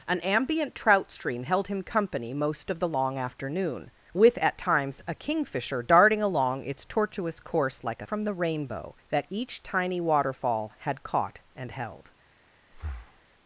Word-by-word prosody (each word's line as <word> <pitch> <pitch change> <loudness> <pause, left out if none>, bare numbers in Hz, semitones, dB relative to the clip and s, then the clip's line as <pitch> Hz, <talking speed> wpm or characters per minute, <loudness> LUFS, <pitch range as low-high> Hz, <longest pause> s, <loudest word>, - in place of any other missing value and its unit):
An 180 0 +1
ambient 260 - +1
trout 200 -3 +5
stream 120 0 -4
held 185 +6 0
him 200 -1 -4
company 155 - -2
most 150 +2 -2
of 185 -3 -3
the 180 - 0
long 135 -2 -1
afternoon, 135 +7 -5 0.2
with 230 +7 +7
at - - +1
times 140 -7 +2
a 170 - -4
kingfisher 135 - -3
darting 210 - +8
along 135 -9 0
its 140 +1 -6
tortuous 205 -7 -2
course 140 -6 -1
like 115 -2 -5
a - - -10
from 210 0 -5
the 210 -1 -2
rainbow 155 - -4
that 145 -1 0
each 225 +6 -5
tiny 185 -1 -1
waterfall 135 -8 0
had - - -5
caught - - -3
and - - -10
held. - - -10
170 Hz, 155 wpm, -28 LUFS, 135-200 Hz, 0.2 s, darting